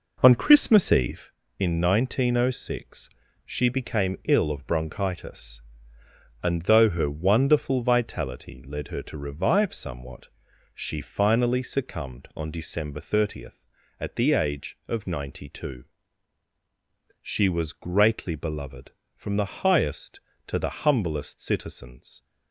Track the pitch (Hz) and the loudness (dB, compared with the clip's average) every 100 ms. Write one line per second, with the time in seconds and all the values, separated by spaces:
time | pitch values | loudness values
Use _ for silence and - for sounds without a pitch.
0 | _ - 131 123 - 294 - 214 - 71 | _ 6 6 6 6 6 8 4 6 2
1 | 60 - - _ _ _ 92 82 87 104 | 2 -6 -16 _ _ _ 0 2 4 2
2 | 131 - 123 120 123 127 - 67 - - | 0 0 0 2 0 -2 -6 -8 -8 -14
3 | - _ _ _ - - 123 131 - 113 | -14 _ _ _ -12 0 0 0 -2 0
4 | 95 95 - 135 78 71 - 82 80 - | 0 -2 2 2 2 -2 0 0 0 -2
5 | 98 90 - - - - - - - - | -4 -4 -10 -12 -14 -16 -20 -20 -20 -20
6 | - - _ _ 87 85 87 110 113 82 | -20 -20 _ _ -2 0 4 6 6 2
7 | 73 76 90 110 135 147 - 131 120 123 | -2 0 2 4 4 2 2 -2 2 0
8 | 120 - 67 64 - 65 65 73 73 78 | 0 -4 -4 -6 -12 -12 -8 -8 -6 -8
9 | - 76 71 71 95 180 208 - 67 62 | -6 -8 -8 -2 0 0 0 -4 -8 -8
10 | 62 62 - _ _ _ _ - - 76 | -10 -14 -18 _ _ _ _ -10 -6 -6
11 | - - 101 117 123 127 127 - - 85 | -6 0 2 4 2 -2 -2 -4 -4 -8
12 | 67 62 - - 78 80 - - 76 73 | -8 -10 -14 -6 -4 -4 -4 -4 -4 -8
13 | - 104 104 - 58 _ _ _ _ _ | -2 0 0 -4 -14 _ _ _ _ _
14 | 82 - 131 127 76 73 - - - 117 | -8 -2 0 2 0 -2 -10 -16 -6 -4
15 | - 78 71 - 73 - 78 64 62 _ | -2 -4 -4 -8 -12 -8 -8 -8 -14 _
16 | _ _ _ _ _ _ _ _ _ _ | _ _ _ _ _ _ _ _ _ _
17 | _ _ - - 98 85 80 - 87 92 | _ _ -8 0 2 2 -2 -6 -2 4
18 | 107 110 - 80 80 76 69 65 - _ | 2 2 -6 -4 -4 -6 -8 -12 -16 _
19 | _ _ 104 101 98 - 190 165 78 - | _ _ -4 -2 -2 -2 2 2 2 -2
20 | - - _ _ - 92 76 - 151 135 | -10 -14 _ _ -4 -2 -2 0 2 2
21 | 87 76 - - - 101 - - 62 64 | 0 -2 -6 -10 -2 -2 -2 -10 -14 -16
22 | - - _ _ _ | -20 -20 _ _ _